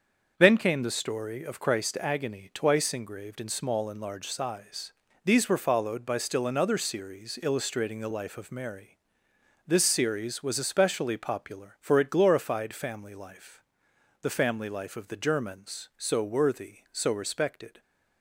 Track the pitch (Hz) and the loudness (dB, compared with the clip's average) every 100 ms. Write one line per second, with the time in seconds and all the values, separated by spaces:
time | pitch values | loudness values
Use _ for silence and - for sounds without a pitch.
0 | _ _ _ _ 185 220 190 143 117 - | _ _ _ _ 8 8 2 0 -2 -2
1 | - 110 110 117 156 - - 113 - - | -4 -6 -6 -8 -10 -4 2 2 0 -4
2 | 156 147 127 101 98 - 151 151 147 131 | -2 -2 -4 -8 -14 0 2 4 0 -4
3 | 107 101 104 107 110 - 135 110 107 107 | -8 -12 -12 -10 -8 -6 -2 -2 -2 -6
4 | 107 98 - - 127 104 101 - - _ | -8 -8 -10 -6 -6 -8 -12 -14 -14 _
5 | _ _ 180 240 - 180 - 120 107 117 | _ _ 4 4 4 2 4 2 2 -6
6 | 120 120 - 135 123 131 190 220 - 104 | -4 -4 0 0 0 0 2 0 -2 -6
7 | 95 98 113 - 156 135 - 123 107 110 | -10 -14 -12 -4 0 0 0 -2 -2 -4
8 | 110 110 98 - 104 123 123 98 104 _ | -6 -6 -6 -10 -12 -10 -10 -12 -18 _
9 | _ _ _ _ _ _ - 175 - - | _ _ _ _ _ _ 2 4 4 2
10 | 117 104 117 - 139 123 131 - 190 - | 0 0 -6 -6 -4 -2 0 2 2 2
11 | 131 110 - 101 - 98 101 _ - 143 | -2 -2 -4 -6 -6 -16 -18 _ 4 4
12 | 139 160 196 156 - 110 110 - 135 110 | 6 6 6 6 2 -4 -4 -8 -8 -8
13 | 101 98 95 95 - - _ _ _ _ | -14 -16 -18 -18 -20 -20 _ _ _ _
14 | _ _ 143 - 127 113 107 101 98 120 | _ _ -4 2 2 2 -4 -6 -6 -10
15 | 98 107 143 156 107 95 101 - - _ | -10 -4 0 0 -2 -10 -14 -14 -14 _
16 | - 123 104 120 147 120 98 104 _ - | -2 0 0 2 2 2 -10 -16 _ -4
17 | - 104 95 - 151 _ 113 - _ _ | -2 -2 -4 -4 -4 _ -18 -18 _ _
18 | _ _ | _ _